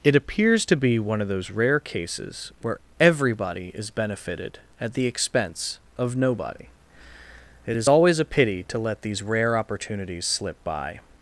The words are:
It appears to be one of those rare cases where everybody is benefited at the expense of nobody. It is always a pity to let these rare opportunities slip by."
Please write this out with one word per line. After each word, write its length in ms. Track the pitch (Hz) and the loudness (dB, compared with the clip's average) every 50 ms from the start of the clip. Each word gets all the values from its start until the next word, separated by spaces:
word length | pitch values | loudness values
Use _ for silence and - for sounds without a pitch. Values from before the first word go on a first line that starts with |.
| - | 4
It 120 | 147 139 | 6 4
appears 500 | 143 - - - - 214 226 226 220 - | 4 2 2 0 2 4 4 4 4 4
to 100 | - 180 | 2 2
be 220 | 139 135 123 117 | 4 4 2 2
one 240 | 113 107 104 110 107 | 2 2 0 -2 -2
of 60 | 104 | -2
those 240 | 98 98 95 92 - | -2 -2 -4 -4 -6
rare 280 | 92 107 117 127 143 147 | -2 0 2 2 2 0
cases 720 | _ - - 98 85 82 - - - - - - - - - _ | _ -4 -6 -6 -6 -6 -8 -10 -10 -10 -12 -14 -16 -16 -16 _
where 180 | - 117 - - - _ - - | -6 -6 -6 -6 -10 _ 0 4
everybody 720 | 160 170 170 143 139 123 113 107 101 90 87 92 90 90 - | 6 6 6 4 0 0 0 -2 -4 -6 -6 -8 -10 -10 -10
is 160 | - 107 - | -10 -12 -6
benefited 680 | _ 113 110 104 101 - - - 87 85 92 - - - - _ - _ | _ -4 -4 -4 -4 -8 -8 -8 -8 -8 -8 -12 -14 -16 -20 _ -12 _
at 160 | 117 117 123 | -8 -6 -2
the 100 | 135 127 | -2 -2
expense 720 | 123 120 - - - - 127 104 85 80 - - - - - _ _ _ - | -2 -2 -4 -6 -2 0 -2 -2 -2 -6 -10 -10 -10 -10 -12 _ _ _ -4
of 180 | 127 123 123 | -4 -4 0
nobody. 520 | 131 131 131 123 - 76 - - - - - - _ _ _ _ - - - - - - - - - - - - - - | 0 0 0 0 0 -4 -8 -10 -12 -20 -20 -20 _ _ _ _ -20 -20 -20 -20 -20 -20 -20 -20 -20 -20 -20 -20 -14 -8
It 100 | - 117 | -6 -4
is 140 | 117 110 139 | 0 4 6
always 320 | 139 160 170 180 170 156 | 6 8 6 6 4 2
a 40 | 156 | -2
pity 400 | - - 147 131 110 95 90 - - | 0 4 2 4 4 2 -4 -6 -6
to 100 | - 117 | -6 -4
let 240 | 110 113 104 - | -2 -4 -4 -4
these 220 | - 107 104 95 101 | -6 -6 -6 -6 -4
rare 320 | 104 113 113 113 117 117 | -2 0 2 2 2 2
opportunities 680 | 113 107 - 104 98 - - 110 101 95 90 90 85 87 | 0 -2 -4 -8 -8 -6 -8 -8 -8 -6 -8 -8 -8 -4
slip 360 | - - - 104 92 - _ | -4 -4 -4 -4 -8 -8 _
by." 380 | _ 87 78 76 69 76 - 107 - _ - _ | _ -6 -6 -6 -6 -8 -10 -14 -20 _ -20 _